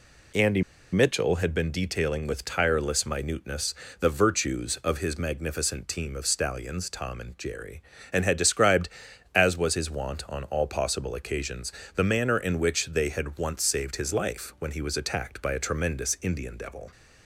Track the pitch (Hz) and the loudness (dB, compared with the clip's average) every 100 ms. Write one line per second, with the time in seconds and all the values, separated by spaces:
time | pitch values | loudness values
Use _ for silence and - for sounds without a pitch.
0 | - - - 101 107 98 92 - - 92 | -20 -20 -2 4 6 4 0 -4 0 4
1 | 139 - 57 87 90 80 82 80 92 - | 4 4 2 4 2 0 0 0 -2 0
2 | 78 76 76 71 - - 85 78 71 76 | 0 0 -2 -4 -4 0 2 4 2 -2
3 | - 71 71 80 - 71 - - - - | -2 -4 -2 -4 -6 -4 -4 -6 -16 0
4 | 85 73 107 - 69 64 60 - - 73 | 0 6 4 4 -2 -2 -4 -2 0 0
5 | 82 78 80 71 82 73 76 71 - - | -2 -2 -4 -2 -4 -2 -2 -4 -6 -6
6 | 76 69 69 - 71 64 60 85 90 - | -6 -4 -2 0 -2 -4 -6 -6 -6 -8
7 | 65 62 60 62 67 - 52 80 - - | -8 -8 -12 -10 -8 -8 -12 -14 -18 -20
8 | - 92 95 82 85 - 104 92 87 - | -2 2 4 4 2 6 6 6 2 -10
9 | - - _ 95 92 87 82 87 80 73 | -18 -20 _ 4 4 4 2 2 -2 -4
10 | 67 71 - 71 67 76 71 - 65 - | -4 -6 -8 -8 -4 0 0 0 0 -2
11 | 65 62 - 76 67 62 62 - - - | -4 -6 -4 -4 -4 -8 -10 -12 -6 0
12 | 95 113 120 117 92 85 85 82 - 82 | 2 4 2 2 2 2 2 2 0 0
13 | 76 82 73 71 80 - - 73 67 - | 0 -2 -6 -4 -4 0 0 0 -2 -4
14 | 67 117 - 53 - - 80 73 73 73 | -2 0 -2 -6 -12 -8 -6 -4 -4 -4
15 | 71 - 65 - 69 67 - 78 85 69 | -4 -4 -6 -6 -4 -2 -2 -2 -2 -2
16 | 64 - 92 78 62 60 55 - - - | -4 -2 -2 -4 -6 -10 -12 -12 -16 -20
17 | - - | -20 -20